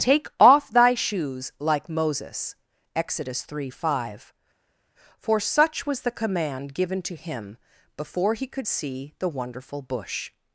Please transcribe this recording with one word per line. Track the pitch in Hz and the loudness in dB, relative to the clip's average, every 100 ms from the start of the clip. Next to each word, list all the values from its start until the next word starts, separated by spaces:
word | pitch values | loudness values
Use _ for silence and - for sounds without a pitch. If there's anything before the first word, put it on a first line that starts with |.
Take | - 294 - - | 4 2 2 8
off | 220 285 - | 10 10 6
thy | 233 247 | 6 6
shoes | 247 - 202 143 131 127 _ | 4 -2 -2 -4 -6 -10 _
like | 156 147 - | 0 0 0
Moses | 160 156 143 80 - - - _ _ _ | -2 0 -2 -8 -10 -10 -12 _ _ _
(Exodus | - - - 127 - | -6 -4 -6 -6 -8
three, | - 147 139 | -8 -6 -6
five), | - 165 139 117 104 - _ _ _ _ _ _ _ - _ | -4 -2 0 -2 -10 -18 _ _ _ _ _ _ _ -20 _
for | - 220 | 0 0
such | - - 320 - - | 2 2 2 2 -4
was | 269 | -2
the | 240 | -4
command | - 220 185 151 135 139 | -2 -2 0 -2 -4 -8
given | 139 180 190 | -4 -2 -2
to | - | -6
him | 170 165 127 101 110 _ _ _ | -10 -8 -8 -8 -16 _ _ _
before | - 151 180 196 | -12 -6 -2 0
he | 220 262 | -2 -6
could | - | -6
see | 226 - 143 131 139 _ | -6 -6 -6 -6 -10 _
the | 180 | -4
wonderful | 139 123 123 - 143 | -4 -6 -8 -10 -12
bush." | 135 120 90 - - _ _ | -6 -6 -6 -10 -10 _ _